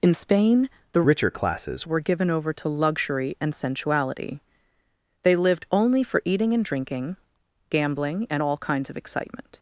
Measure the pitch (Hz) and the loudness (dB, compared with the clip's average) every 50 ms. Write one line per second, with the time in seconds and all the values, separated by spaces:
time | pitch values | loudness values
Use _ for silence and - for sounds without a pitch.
0 | - 180 170 - - - 202 202 208 220 240 247 262 - _ _ _ _ - 170 | 6 4 4 2 2 2 2 4 6 4 4 4 2 0 _ _ _ _ 0 4
1 | 170 147 151 - - 95 - - - 90 82 - - - 65 - - 165 160 160 | 4 4 4 4 2 0 0 0 -2 -2 -2 -4 -6 -8 -8 -8 -6 -4 -4 -2
2 | 151 - 180 165 185 175 165 160 151 156 156 - - 156 147 147 156 156 156 - | 0 -2 -2 0 0 0 0 -2 -2 -4 -8 -4 -4 -4 -2 0 0 0 0 -2
3 | - - 143 135 131 135 - _ 151 151 151 - - 131 131 - - 151 147 147 | -4 -4 -4 -4 -4 -6 -4 _ -4 -4 -4 -4 -4 -4 -4 -4 -2 0 0 0
4 | 135 131 - - - - 139 147 _ _ _ _ _ _ _ _ _ _ _ _ | 0 -2 -6 -8 -8 -10 -10 -14 _ _ _ _ _ _ _ _ _ _ _ _
5 | _ _ _ _ - 180 180 175 180 185 180 165 - _ - 202 220 247 254 262 | _ _ _ _ 2 4 4 4 4 2 2 0 -2 _ 0 2 2 2 2 0
6 | 254 - - - _ - 190 196 220 226 233 240 214 - 143 135 131 - 139 127 | 0 0 -2 -2 _ 0 0 0 0 0 0 0 -2 -2 -4 -6 -4 -6 -6 -6
7 | 127 156 190 _ _ _ _ _ _ _ _ _ _ _ - 151 147 147 143 139 | -6 -8 -8 _ _ _ _ _ _ _ _ _ _ _ -2 0 0 0 -2 -2
8 | 147 147 160 190 226 - 151 143 151 147 143 - - - 147 135 135 - 143 - | -2 -2 -2 -4 -4 -4 -2 -2 0 0 -2 -2 -2 -2 -2 -2 -2 -6 -10 -12
9 | _ - - - - - - - - _ - - | _ -6 -6 -6 -6 -6 -12 -18 -18 _ -20 -20